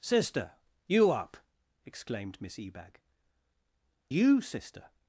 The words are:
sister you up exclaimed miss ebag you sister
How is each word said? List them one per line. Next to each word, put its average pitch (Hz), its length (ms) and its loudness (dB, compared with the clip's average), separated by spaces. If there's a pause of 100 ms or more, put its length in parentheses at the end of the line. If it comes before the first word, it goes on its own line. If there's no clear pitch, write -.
sister - 520 -2 (340)
you 208 240 6
up 107 260 -6 (480)
exclaimed 101 560 -10
miss 92 160 -12
ebag 92 380 -14 (1120)
you 240 340 4
sister - 480 -12 (180)